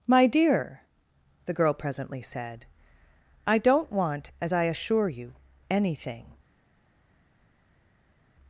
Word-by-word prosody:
"My 255 Hz, +1 st, +8 dB
dear," 310 Hz, +3 st, +2 dB, 0.6 s
the 175 Hz, -, -4 dB
girl 160 Hz, -3 st, +3 dB
presently 140 Hz, -2 st, -7 dB
said, 120 Hz, -1 st, -9 dB, 0.8 s
"I 215 Hz, +1 st, +5 dB
don't 270 Hz, +7 st, +3 dB
'want,' 160 Hz, -8 st, -3 dB
as 170 Hz, +1 st, -2 dB
I 175 Hz, -1 st, +2 dB
assure 205 Hz, +6 st, 0 dB
you, 120 Hz, -5 st, -10 dB, 0.4 s
anything. 160 Hz, -, -3 dB
170 Hz, 100 wpm, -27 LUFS, 135-220 Hz, 0.8 s, My